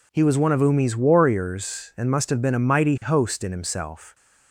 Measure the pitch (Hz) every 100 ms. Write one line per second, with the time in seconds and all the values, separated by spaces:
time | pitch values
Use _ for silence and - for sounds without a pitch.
0 | _ - 151 139 156 139 143 143 131 113
1 | 131 170 151 101 90 92 - - - -
2 | 123 139 - 127 131 123 127 143 151 139
3 | - 156 117 - 98 90 85 95 78 80
4 | - _ _ _ _